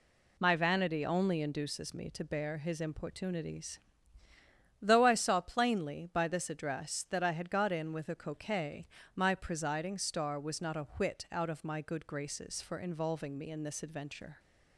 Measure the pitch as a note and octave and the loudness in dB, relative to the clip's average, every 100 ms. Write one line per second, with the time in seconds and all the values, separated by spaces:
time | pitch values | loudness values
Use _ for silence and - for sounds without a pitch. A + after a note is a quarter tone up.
0 | _ _ _ _ F3+ E3 E3+ F#3+ F3+ D#3 | _ _ _ _ 4 6 4 4 4 2
1 | D3 F3 G3 E3 D3 D3 D3 - D#3+ - | 2 2 4 2 2 0 -4 -4 -6 -6
2 | D#3+ - D#3+ D3+ D3+ D#3 D#3+ D#3 D#3+ - | -8 -6 -4 -2 -2 -4 -4 -2 -4 -4
3 | E3+ - F#3 F3 D#3+ D#3 - - - _ | -8 -6 -4 -2 -4 -8 -10 -12 -18 _
4 | _ - - - - - _ _ G3+ A3+ | _ -20 -20 -20 -20 -20 _ _ 6 10
5 | B3 A3+ - F#3 - - A#3+ G#3+ D3 D3+ | 10 6 4 2 2 2 2 2 -2 -6
6 | E3+ F3 E3 F3+ - D3+ D3 C3 D#3 - | -2 0 2 0 -4 -4 -4 -4 -4 -6
7 | - F#3 F3 D#3+ F3 G3 G#3 E3+ D#3+ D#3+ | -2 2 2 0 0 2 2 2 -2 -4
8 | D#3+ E3 - D3 - G3+ D3 - E3+ - | -4 -4 -6 -6 -2 0 0 -6 -14 -18
9 | - - F#3 F#3 - D#3+ D#3 D3+ F3+ G3 | -14 2 2 2 -2 -2 0 0 -2 -2
10 | - F3 D3 D3 D3 D3+ D#3+ D#3 C#3+ - | -2 0 -2 -2 -4 -2 -2 -4 -6 0
11 | F#3+ - - F3 E3 E3+ D#3+ D#3 D3+ D#3+ | -2 -2 -6 -2 -2 -2 -4 -4 -2 -6
12 | - D3 C#3+ - - - - E3 F3+ D#3 | -4 -6 -4 -8 -6 -10 -6 -6 -4 -2
13 | D#3+ D#3+ D3 C#3 D#3 D#3 D3+ - D#3 D#3 | 0 0 -4 -6 -6 -4 -4 -6 -6 -8
14 | C#3+ - - D3 _ _ _ | -8 -10 -14 -16 _ _ _